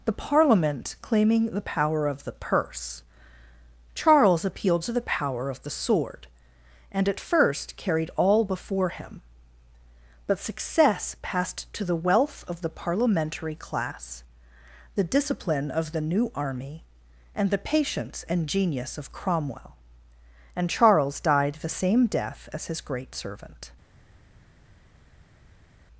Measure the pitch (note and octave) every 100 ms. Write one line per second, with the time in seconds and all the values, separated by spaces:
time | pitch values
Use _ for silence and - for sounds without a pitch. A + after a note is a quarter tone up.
0 | - - - C#4+ D#4 G3+ D#3 C#3+ - -
1 | - G#3+ G#3+ A3+ A3+ G3+ - - D3+ D#3
2 | D3 C3+ - - - F3 - - - -
3 | - - - - - - - - - -
4 | D#4+ D4+ G#3+ E3+ G3 - F#3 E3+ E3 A3+
5 | - - C#3+ B2 C3+ B2+ D3+ - - G3
6 | A2+ - - _ _ _ - - - G3
7 | G3 G3 - E4+ G3 - - - - D#3+
8 | D#3+ - F#3 G#3+ G3+ F#3 - F#3+ F3+ -
9 | F#2+ - - - - - - - - -
10 | - - - G3 - - - - C#4+ G3+
11 | - - - F#3 F3+ - - - F3+ E3+
12 | F3 G3 D4 - - E3+ D#3 - - F#3
13 | A#3+ F#3 D#3 - D#3+ D#3 - C3+ B2 -
14 | - - - - - - - - - -
15 | F3 C#4 C#4 A3 - C#3+ C#3+ D#3+ D#3 D#3+
16 | D#3 F3+ B3 C#3 C#3+ B2+ C#3 D#3+ - _
17 | - - - - G3+ G3 - D#4 C#4+ -
18 | A#2+ - - F3+ D3+ G3 F#3 C3+ C#3 -
19 | C#3+ - - E3 C#3+ - - - - -
20 | - - - - - - F3 - A#3 F3+
21 | C#3+ - D#3+ C#3+ C#3+ D3 D#3+ - F#3 A#3
22 | B3 C#3 A2 - - D3+ - D#3+ - B2+
23 | C3 - G2+ G2+ - - - - - -
24 | - - - - - - - - - -
25 | - - - - - - - - -